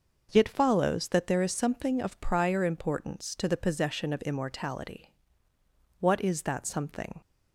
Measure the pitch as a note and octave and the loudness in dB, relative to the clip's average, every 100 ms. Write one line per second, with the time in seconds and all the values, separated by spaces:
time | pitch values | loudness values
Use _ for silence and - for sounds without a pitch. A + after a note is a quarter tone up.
0 | _ _ _ G#3+ G#3+ - C#4 G3+ C#3+ E3+ | _ _ _ 4 4 4 4 4 2 0
1 | - F3 F3+ F3+ F#3 - A#3+ B3 C4 B3+ | 0 0 2 0 2 0 -2 0 -2 0
2 | G3 - - F3 F3 F#3+ F3+ E3 E3 C#3+ | -2 -2 0 2 2 2 0 0 -2 -4
3 | - - - - F3+ F3 - D#3 D3+ - | -6 -10 -10 -4 -2 0 0 0 -2 -2
4 | D3+ D3 - C#3+ C3 - D3 C3 - - | -4 -2 -2 -4 -6 -6 -8 -6 -10 -14
5 | - _ _ _ _ _ _ _ _ _ | -20 _ _ _ _ _ _ _ _ _
6 | F3+ G3+ F#3+ E3 - C3 - D3+ D3 - | 2 2 0 -2 -4 -4 -4 -4 -6 -8
7 | - D#3 _ _ _ | -10 -12 _ _ _